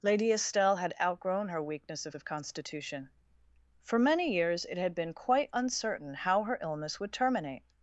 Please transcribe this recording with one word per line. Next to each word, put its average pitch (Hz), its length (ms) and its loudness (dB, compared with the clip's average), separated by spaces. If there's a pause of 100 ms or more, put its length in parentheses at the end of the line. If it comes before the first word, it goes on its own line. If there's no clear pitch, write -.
Lady 208 280 4
Estelle 202 460 4
had 180 220 -2
outgrown 185 500 0
her 165 120 -2
weakness 151 460 -6
of 151 100 -10
of 147 100 -12
constitution. 147 880 -8 (680)
For - 200 0
many 311 340 4
years 170 320 2
it 180 140 -6
had 180 160 0
been 165 180 -4
quite 262 400 2
uncertain 247 640 -4
how 190 300 2
her 233 180 -2
illness 151 360 -6
would 202 140 -6
terminate. 196 500 -2 (200)